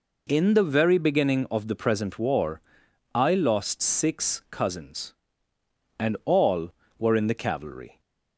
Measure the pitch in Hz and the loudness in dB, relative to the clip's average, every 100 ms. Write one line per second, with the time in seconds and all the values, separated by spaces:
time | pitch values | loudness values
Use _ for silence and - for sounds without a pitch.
0 | _ _ - 147 190 220 180 139 170 180 | _ _ -2 2 4 4 4 2 4 4
1 | 156 147 139 135 131 110 110 104 123 104 | 2 2 2 0 0 -4 -4 -2 0 0
2 | 101 - 117 131 80 78 _ _ _ _ | -2 -4 -2 0 -2 -6 _ _ _ _
3 | _ 120 139 190 139 107 - - - - | _ 0 2 2 2 0 -2 -6 -4 0
4 | 156 156 - - _ - 104 87 69 - | -2 -2 -6 -6 _ -4 -4 -4 -12 -14
5 | - _ _ _ _ _ _ _ _ - | -14 _ _ _ _ _ _ _ _ -4
6 | 110 104 - 185 135 90 85 _ _ _ | -4 -2 0 2 4 0 -4 _ _ _
7 | 113 110 107 117 120 76 73 64 62 _ | 2 2 0 -2 -4 -4 -8 -14 -16 _
8 | _ _ _ | _ _ _